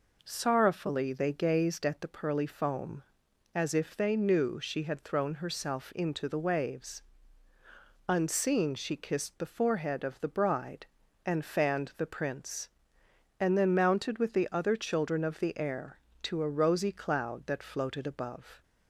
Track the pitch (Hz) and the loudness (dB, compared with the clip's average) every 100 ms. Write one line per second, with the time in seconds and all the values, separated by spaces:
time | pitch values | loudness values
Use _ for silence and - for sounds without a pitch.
0 | _ _ - - 240 233 151 175 - 139 | _ _ -12 -4 2 6 6 4 -4 -2
1 | 135 131 143 143 170 160 165 165 147 156 | -2 0 0 2 2 4 2 0 -4 -4
2 | 160 - 151 147 147 - 147 131 123 139 | -10 -6 -2 0 -2 -2 -2 -2 -6 -12
3 | - _ _ _ _ 175 165 156 160 - | -16 _ _ _ _ -2 2 0 0 -2
4 | 208 220 202 180 127 113 - 156 156 147 | 0 2 4 4 4 -2 -6 -4 -4 -6
5 | - 151 139 151 170 - 151 131 - - | -2 0 0 -4 -6 -6 -4 -4 -6 -2
6 | 170 143 143 151 170 175 131 131 - - | -2 -2 -4 -2 0 0 0 -6 -14 -16
7 | - - - - - _ - - - _ | -18 -20 -20 -20 -20 _ -20 -20 -20 _
8 | - 180 160 - 254 269 151 135 - 147 | 0 0 2 0 2 2 0 -2 -6 -6
9 | - 143 - _ 165 - 233 214 151 139 | -2 -4 -4 _ -10 0 0 2 -2 -4
10 | 139 - 151 196 202 139 127 - - _ | -4 -4 -4 2 2 2 -2 -14 -18 _
11 | _ _ - 165 - - 147 139 139 - | _ _ -2 -2 0 2 2 2 -2 -6
12 | 156 - 147 135 - - - _ _ _ | -6 -2 -4 -4 -10 -10 -12 _ _ _
13 | _ _ _ _ 190 190 190 180 185 190 | _ _ _ _ 2 4 4 6 4 4
14 | - 226 226 190 180 170 185 220 - 165 | 0 -2 0 2 0 0 0 -2 0 0
15 | 151 160 160 156 170 - 147 131 143 - | 0 0 -2 -2 -4 -2 -4 -4 -10 -18
16 | _ _ - 165 151 143 156 175 196 - | _ _ -6 -2 -2 4 4 4 0 -4
17 | - 143 120 123 135 143 - 139 131 143 | -2 0 0 -6 -6 -6 -4 -4 -4 -4
18 | 139 139 123 123 - - _ _ | -8 -6 -8 -10 -18 -20 _ _